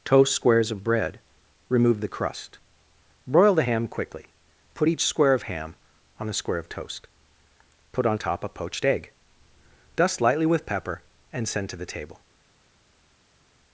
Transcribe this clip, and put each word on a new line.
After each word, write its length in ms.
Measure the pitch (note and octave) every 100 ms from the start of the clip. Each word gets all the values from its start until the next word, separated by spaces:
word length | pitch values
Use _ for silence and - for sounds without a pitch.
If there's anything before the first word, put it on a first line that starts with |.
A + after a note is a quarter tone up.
Toast 300 | - C3+ C3+
squares 380 | - B2 A2+ A2
of 120 | G#2
bread, 360 | G#2 A#2 E2 - _ _ _ _ _
remove 320 | B2 A#2+ G#2+
the 60 | G2+
crust. 500 | - F#2+ - - - _ _ _ _ _ _ -
Broil 260 | D3+ G#3
the 120 | F3
ham 260 | B2 A2+ A#2
quickly; 380 | - F#2 D#2 - _ _ _ _
put 160 | - D#3
each 160 | D#3+
square 300 | - - C#3
of 100 | C3
ham 320 | - E2+ D#2+ - _ _ _ _
on 100 | G#2+
a 60 |
square 240 | G2+ - F2
of 100 | D#2+
toast, 380 | - D2+ - - _ _ _ _ _ _ _ _
put 140 | - A#2+
on 120 | G#2+
top 260 | E2+ F2
a 40 | G2+
poached 360 | - F2 -
egg, 280 | C#3 E2+ D#2+ _ _ _ _ _ _ _ _ -
dust 240 | F3 -
lightly 260 | A#2 D3 D#3+
with 200 | E3 -
pepper 340 | G2+ - E2+ _ _ _
and 160 | C3 A2+
send 200 | G#2 G2
to 60 | F2
the 100 | F2
table. 340 | E2+ D2+ - _ _ _ _ _ _ _ _ _ _ _ _ _ _ _